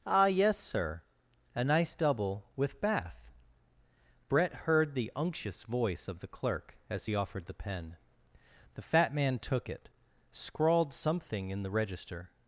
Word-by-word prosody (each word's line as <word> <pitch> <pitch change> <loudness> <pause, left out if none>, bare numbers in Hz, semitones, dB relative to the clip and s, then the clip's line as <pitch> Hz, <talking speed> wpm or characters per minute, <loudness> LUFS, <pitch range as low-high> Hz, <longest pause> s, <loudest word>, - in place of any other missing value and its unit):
"Ah, 195 - +7
yes, 195 +2 +5
sir, 85 - -2 0.5
a 120 - +1
nice 155 +5 +4
double 105 -10 0
with 140 +1 -2
bath..." 80 - -2 1.0
Brett 165 +6 +4
heard 155 -3 +3
the 120 -2 -2
unctuous 145 - -3
voice 115 -6 -2
of - - -7
the - - -11
clerk - - -4
as - - -4
he 105 - -1
offered 100 -2 -3
the 95 - -9
pen. 85 -5 -8 0.8
The - - -10
fat 165 -3 +4
man 135 -4 +1
took 125 +3 -2
it, - - -9 0.4
scrawled 160 -2 +2
something 135 - -1
in 100 +1 -4
the 95 - -5
register. 90 -4 -3
125 Hz, 150 wpm, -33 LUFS, 95-160 Hz, 1.0 s, Ah